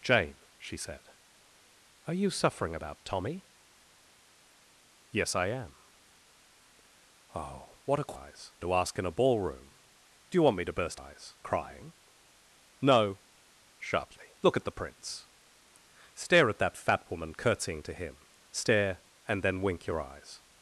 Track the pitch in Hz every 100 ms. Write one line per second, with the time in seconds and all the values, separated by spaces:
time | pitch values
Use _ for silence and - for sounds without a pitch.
0 | - 120 76 69 - _ - 92 - 71
1 | - - _ _ _ _ _ _ _ _
2 | - 180 196 - 156 - 85 80 76 73
3 | - 95 98 185 - - _ _ _ _
4 | - - _ - _ _ _ - _ _
5 | - 107 85 95 90 127 95 - - _
6 | _ _ _ _ _ _ _ - _ -
7 | _ _ _ 87 69 67 64 - - 143
8 | 143 67 71 - - - 87 90 90 -
9 | 90 82 131 113 90 65 69 - - _
10 | _ _ _ 180 151 92 85 80 82 -
11 | 67 71 - - - 90 71 67 143 -
12 | _ _ _ _ _ _ _ _ 135 123
13 | 104 98 _ _ _ _ _ _ - 82
14 | - - - - 180 170 - - 76 -
15 | - - - _ - _ - - _ -
16 | - - - 175 127 - 92 - - 101
17 | - 82 80 80 123 98 - 78 82 87
18 | 82 65 - - _ - - 107 98 92
19 | _ _ - 101 95 92 98 87 - 82
20 | 69 71 - - _ _